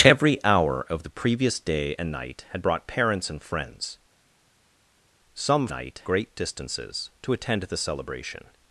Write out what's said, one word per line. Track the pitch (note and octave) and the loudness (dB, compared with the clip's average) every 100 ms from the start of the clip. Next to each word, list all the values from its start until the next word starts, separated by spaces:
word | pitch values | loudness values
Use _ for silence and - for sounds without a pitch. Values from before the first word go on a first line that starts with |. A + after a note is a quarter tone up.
Every | C3+ C3 D3+ C3 | 10 8 6 4
hour | G#2 G2 D#2 C2 - | 4 6 4 0 -2
of | E2 | -6
the | D#2 | -6
previous | - B2 A#2+ B2+ - | -2 0 2 0 0
day | - D#2 C#2+ D2 | -2 0 -2 -4
and | E2+ | -4
night | C#2+ B1+ - - | -6 -8 -12 -10
had | F#2 | -2
brought | F#2 D#2+ - | 0 0 -4
parents | - A#2 G2+ - | 0 0 0 -4
and | D2+ | -10
friends, | - E2 C2+ - - - _ _ _ _ _ _ _ _ _ _ _ _ _ | -6 -6 -6 -10 -12 -12 _ _ _ _ _ _ _ _ _ _ _ _ _
some | - - D3 B2 | -8 0 2 2
night | B1+ B1+ - | -4 -10 -10
great | - F#2 A2+ | -2 -2 -2
distances, | - F2 - C2+ - G#1+ - - _ | -8 -8 -6 -8 -8 -8 -10 -12 _
to | - | -4
attend | A#2+ - G#2+ | -4 0 -2
the | F#2 E2+ | -2 -4
celebration. | - C#2+ C2+ C2 - - - _ _ | -4 -6 -6 -10 -10 -14 -18 _ _